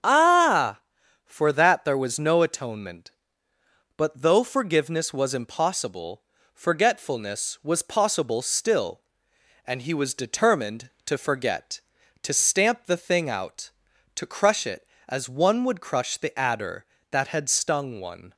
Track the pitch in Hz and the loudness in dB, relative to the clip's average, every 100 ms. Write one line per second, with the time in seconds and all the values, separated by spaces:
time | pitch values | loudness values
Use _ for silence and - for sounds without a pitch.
0 | 208 285 330 349 330 180 120 101 _ _ | 4 6 6 6 6 4 0 -4 _ _
1 | _ _ _ - 151 143 170 165 - 135 | _ _ _ 0 0 6 4 4 0 -2
2 | 131 117 151 170 165 - 123 107 98 87 | -2 -2 2 4 2 -2 -8 -8 -10 -14
3 | - _ _ _ _ _ _ _ _ - | -20 _ _ _ _ _ _ _ _ -4
4 | 151 131 156 196 247 269 208 156 139 160 | -4 0 4 4 4 -4 2 0 0 -4
5 | 160 135 135 131 117 - 165 185 113 90 | -4 -2 -2 -2 -6 -2 -2 -2 -8 -8
6 | 82 104 _ _ _ _ - 165 220 - | -12 -14 _ _ _ _ -4 2 2 0
7 | - 123 104 101 - - 143 170 - 220 | -6 -6 -6 -8 -8 -8 -2 -2 0 0
8 | 208 - 127 117 - - 226 190 92 - | 2 0 -2 -4 -2 -2 0 0 -2 -10
9 | _ _ _ _ _ _ - 127 127 156 | _ _ _ _ _ _ -10 -8 -4 -2
10 | 135 - 123 - 233 180 107 113 127 _ | -2 -4 -8 2 2 2 -2 -10 -16 _
11 | - 143 - 135 120 87 _ - _ _ | -6 -4 -2 -2 -2 -4 _ -16 _ _
12 | _ _ - 135 - - 214 226 - 175 | _ _ -4 0 2 4 2 0 -4 -4
13 | - 175 156 101 92 - - _ _ _ | 0 0 0 -6 -8 -12 -20 _ _ _
14 | _ - - - 202 214 117 92 _ _ | _ -12 -10 2 4 4 -6 -8 _ _
15 | - 135 127 131 180 233 254 190 - 131 | -10 -8 -8 2 2 4 -2 -4 -2 -2
16 | 123 - 147 - 131 117 95 90 _ _ | -2 -6 -6 -2 -2 -2 -6 -10 _ _
17 | _ 139 135 156 139 - - 147 139 110 | _ -4 -2 -4 -2 -2 0 -2 -4 -10
18 | 90 87 90 | -12 -14 -20